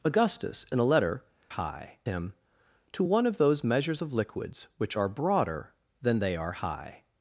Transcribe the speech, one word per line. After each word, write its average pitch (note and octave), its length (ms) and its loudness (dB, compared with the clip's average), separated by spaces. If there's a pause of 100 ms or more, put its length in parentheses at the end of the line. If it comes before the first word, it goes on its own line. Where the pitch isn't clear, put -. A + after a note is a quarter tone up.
Augustus, - 680 0
in C3 80 0
a A#2+ 60 4
letter, B2+ 380 2 (260)
high D2 560 -8
him F#2 280 -4 (600)
to - 100 -2
one G3+ 240 2
of A3+ 100 0
those D3 280 4
measures C#3+ 380 0
of D3 120 -6
liquids - 540 -4 (100)
which - 180 -2
are G2 140 2
broader A#2+ 640 -2 (280)
than A#2 180 2
they F#2 160 0
are E2 180 -4
high. C#2+ 500 -8 (160)